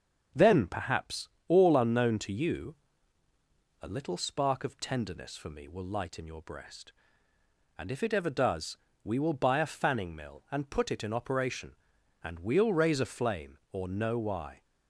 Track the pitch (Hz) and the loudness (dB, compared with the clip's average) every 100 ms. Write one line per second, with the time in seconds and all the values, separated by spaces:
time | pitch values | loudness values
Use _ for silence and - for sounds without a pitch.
0 | _ _ _ 131 208 180 87 - - 123 | _ _ _ 6 8 8 4 -4 0 -2
1 | - - - _ _ 175 180 143 117 117 | -2 -12 -12 _ _ 6 8 6 4 4
2 | 120 107 - 101 165 78 98 - _ _ | 2 0 -2 -4 -2 -4 -8 -14 _ _
3 | _ _ _ _ _ _ _ _ - 110 | _ _ _ _ _ _ _ _ -8 -8
4 | 156 180 - - 139 131 131 - - 131 | -6 -6 -4 0 0 0 -4 -8 -4 -2
5 | 98 76 64 - 85 76 71 87 92 104 | -2 -6 -12 -12 -12 -12 -12 -10 -6 -4
6 | 87 - 82 80 - 71 - - - _ | -4 -8 -12 -14 -12 -14 -14 -18 -20 _
7 | _ _ _ _ _ _ _ - 92 135 | _ _ _ _ _ _ _ -12 -8 -4
8 | 220 214 170 135 123 85 - - _ _ | -2 0 0 2 2 2 -6 -14 _ _
9 | - 120 160 143 131 135 156 - 156 123 | -4 0 0 2 2 2 0 0 0 0
10 | 87 78 73 71 _ 143 143 233 233 117 | -4 -8 -14 -16 _ -6 -2 -2 -2 -4
11 | 107 117 - 131 127 - 71 - _ _ | -2 -4 -2 -2 -2 -6 -12 -18 _ _
12 | _ _ 80 85 92 156 226 160 165 143 | _ _ -12 -8 0 2 4 4 2 2
13 | 127 - 120 92 69 69 _ 98 92 98 | -2 -2 -2 -2 -8 -18 _ -6 -4 -2
14 | 113 117 107 92 71 - _ _ | 0 0 -2 -4 -6 -14 _ _